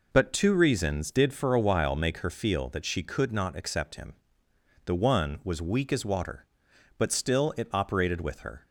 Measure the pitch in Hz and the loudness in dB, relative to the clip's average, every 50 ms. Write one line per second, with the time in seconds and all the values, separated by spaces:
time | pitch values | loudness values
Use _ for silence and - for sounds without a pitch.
0 | _ _ - 135 127 - - - - 202 202 175 175 151 123 90 87 76 73 73 | _ _ 4 4 4 4 -2 2 2 4 6 6 6 4 4 4 2 0 0 -2
1 | 76 - _ 123 139 143 - - - 131 127 120 107 104 95 85 76 69 67 76 | -4 -2 _ 2 2 2 2 -2 0 2 2 4 4 4 2 4 2 2 0 0
2 | 82 82 82 - - 87 - - - 110 92 71 65 65 - 78 - - - - | 0 -2 -2 -2 -6 -6 -6 -2 -2 0 0 0 -2 -4 -8 -8 -6 -4 -6 -6
3 | 85 - - - 135 117 110 107 95 90 - 82 - - - - 73 - - - | -6 -4 -2 -2 -2 0 0 -4 -4 -4 -6 -8 -10 -4 -4 -4 -4 -4 -10 -14
4 | - - - _ _ _ _ _ _ _ _ _ _ _ _ _ _ - 90 87 | -14 -14 -16 _ _ _ _ _ _ _ _ _ _ _ _ _ _ -2 0 2
5 | 101 131 131 98 78 71 73 - - 92 85 82 85 82 104 131 139 - 143 120 | 4 4 4 2 2 0 -4 -6 -4 -4 -4 -4 -2 -2 -2 -2 0 -2 -4 -4
6 | - 104 98 92 82 - - - _ _ _ _ _ _ _ - - _ _ - | -2 -2 -2 -2 -2 -6 -10 -12 _ _ _ _ _ _ _ -20 -20 _ _ -2
7 | 113 110 - - - - 127 131 143 156 - - 113 - - 98 98 - 107 95 | -2 0 0 -4 0 0 2 2 2 0 -2 -4 -6 -2 -2 -2 -2 0 2 2
8 | 90 90 87 85 85 73 69 - - 55 57 - _ _ | 2 2 0 -2 -4 -6 -8 -8 -12 -12 -12 -12 _ _